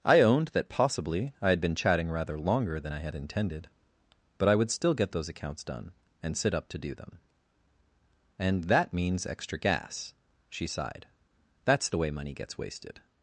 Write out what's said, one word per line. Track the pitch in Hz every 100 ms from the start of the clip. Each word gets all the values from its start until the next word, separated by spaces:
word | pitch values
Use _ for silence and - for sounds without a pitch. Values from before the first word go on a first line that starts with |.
I | - 160
owned | 110 135 160
that | - -
possibly | - 127 - 80 85 135 _
I | 98
had | 90
been | 85
chatting | 82 101 85 82
rather | 82 80 76
longer | 85 123 104 78
than | 76
I | 73
had | 78
intended, | 71 69 104 104 78 - _ _ _ _ _ _ _
but | 98
I |
would | 104 113
still | - 175
get | 139 98
those | 85 80
accounts | - 78 73
done, | - 62 69 _ _ _
and | 82 -
sit | 107
up | 85 -
to | -
do | 76
them. | 67 - - _ _ _ _ _ _ _ _ _ _ _ -
"And | 95 95
that | 85 131 175
means | 87 90 90 -
extra | - - -
gas," | 101 76 - - - _ _ _ _
she | - 82
sighed. | - 71 - - _ _ _ _ _
"That's | - 139 -
the | 85
way | 78
money | 73 71
gets | 69 - -
wasted." | 50 - - - _ _